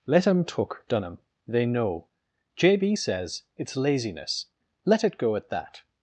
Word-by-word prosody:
"Let 175 +7 +6
'em 180 -4 +5
took, - - -4
Dunham. 100 -8 -2 0.3
They 120 +2 +2
know. 115 -9 -1 0.5
J. 180 +4 +7
B. 200 +1 +2
says 90 - -3
it's - - -7
laziness. 130 -5 -1 0.4
Let 220 +4 +5
it 210 -5 +1
go 115 -3 +1
at - - -6
that. - - -7
130 Hz, 160 wpm, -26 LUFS, 110-185 Hz, 0.5 s, J